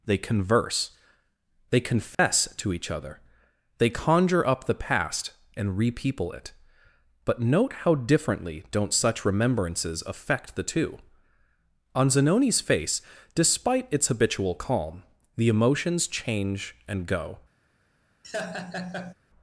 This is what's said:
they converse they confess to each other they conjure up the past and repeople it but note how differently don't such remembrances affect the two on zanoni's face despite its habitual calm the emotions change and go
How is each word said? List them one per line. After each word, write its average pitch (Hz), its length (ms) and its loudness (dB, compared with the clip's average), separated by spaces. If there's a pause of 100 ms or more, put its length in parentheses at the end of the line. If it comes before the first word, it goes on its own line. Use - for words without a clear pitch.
they 101 120 2
converse - 800 0 (720)
they 127 100 4
confess - 760 0
to 98 180 -2
each 85 180 -6
other 76 280 -8 (580)
they 117 120 4
conjure 175 560 2
up 131 200 0
the - 100 0
past - 580 -4 (220)
and 98 220 -2
repeople 117 540 -2
it - 220 -14 (720)
but - 160 0
note 151 320 2
how 170 220 2
differently 110 760 0
don't 104 220 0
such - 320 0
remembrances 95 800 0
affect - 500 -6
the - 80 -4
two - 360 -4 (960)
on 131 120 4
zanoni's 160 540 4
face 80 400 -2 (320)
despite 247 580 0
its 143 160 0
habitual 107 480 0
calm 87 480 -4 (320)
the 117 120 2
emotions 143 600 2
change 98 680 -4 (120)
and 95 180 -4
go 85 340 -6 (2000)